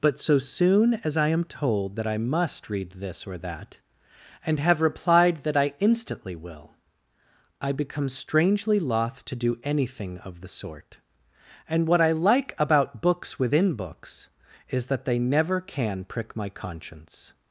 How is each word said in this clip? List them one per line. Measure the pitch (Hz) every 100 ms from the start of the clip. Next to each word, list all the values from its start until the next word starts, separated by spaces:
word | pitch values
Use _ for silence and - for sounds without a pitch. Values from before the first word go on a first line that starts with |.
But | 151 131
so | - 143
soon | 127 - 180 196 233 233
as | -
I | 147 151
am | 160
told | 170 - 139 104 98
that | 104 110
I | 107
'must' | 117 156 170 - -
read | 101 92
this | 92 95 85 -
or | 92
that, | 90 78 - - _ _ _ - - -
and | - 151
have | 156 156
replied | 160 160 - 170 175 160
that | 151
I | 143 143 -
instantly | 208 233 - - 95
will, | 85 85 78 78 _ _ _ _ _ _ _ _ _
I | 139
become | 135 139 - 139
strangely | - - 156 180 202 220 208
loth | 147 113 117 -
to | -
do | 123 120 120
anything | 143 147 127 - 95 90
of | 95 87
the | 92
sort. | - 92 76 _ - _ _ _ _ - - -
And | 165 160
what | 170
I | 160
like | 160 180 262 - -
about | 151 151 139 -
books | 175 175 - -
within | 123 147 196
books | 117 87 - - - - _ _ - _
is | 127 123
that | 131
they | - 120
never | 123 147 160 185
can | 180 - 113 95
prick | 92 - -
my | 117 101
conscience. | - 92 85 - 78 78 - - _ _